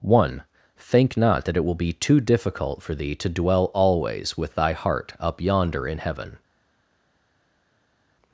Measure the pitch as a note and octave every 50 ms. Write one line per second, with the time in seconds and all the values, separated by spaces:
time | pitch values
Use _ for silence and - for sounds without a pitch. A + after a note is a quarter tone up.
0 | - F#2+ A2+ A#2+ F2+ C2 B1+ C2 - _ _ _ _ _ _ _ - - - B2
1 | C3 B2+ - A2+ A2+ A#2 F2+ C2 - F#2 E2 F2+ D2+ F2 E2+ D#2+ E2+ E2+ E2+ _
2 | - - C#3+ D3 A2+ A#2 A#2+ A#2 - - - - - C2+ C#2 - - - D#2+ C#2+
3 | D2 C#2+ C#2+ - - F#2+ E2 F2+ E2+ F2+ F#2 F#2 F#2 - - G2 F#2+ F#2+ F2+ E2+
4 | C#2 A1+ G#1+ G1+ - - - - D#2 D2+ _ - D#2 E2 D#2+ - - F#2+ D2+ B1+
5 | - - - _ - E2+ - - E2 F#2 G2 F#2+ F2+ E2+ D2 C#2 B1+ C#2 D#2 D2+
6 | - E2+ D2 B1+ - - - - _ _ _ _ _ _ _ _ _ _ _ _
7 | _ _ _ _ _ _ _ _ _ _ _ _ _ _ _ _ _ _ _ _
8 | _ _ _ _ _ _